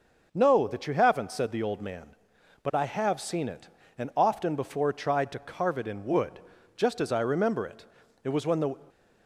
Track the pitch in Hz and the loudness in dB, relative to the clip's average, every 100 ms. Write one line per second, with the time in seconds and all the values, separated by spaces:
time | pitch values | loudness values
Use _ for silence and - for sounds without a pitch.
0 | _ _ _ - 269 247 113 120 - 143 | _ _ _ 4 6 6 4 -2 -4 4
1 | 247 - 98 - 117 110 107 104 101 90 | 4 4 -4 -4 -2 0 -2 -4 -8 -10
2 | 76 - _ _ _ _ 143 143 143 208 | -14 -20 _ _ _ _ -2 0 0 0
3 | 214 180 - 175 131 82 - _ - - | 0 -2 -4 -2 -4 -6 -16 _ -20 -10
4 | 120 - 202 214 180 147 131 143 147 143 | -4 2 2 2 -2 -2 -4 -2 -2 0
5 | - 143 139 135 - - 180 135 110 101 | 0 0 -2 -6 -14 -4 -2 -2 -6 -6
6 | 107 - 95 - - - _ - 240 233 | 0 0 0 -8 -20 -20 _ -2 0 0
7 | 143 117 117 151 220 190 87 - - - | 0 0 2 2 2 0 -4 -10 -20 -20
8 | _ _ 135 143 151 160 147 135 - _ | _ _ -2 -2 0 0 0 -4 -14 _
9 | _ _ | _ _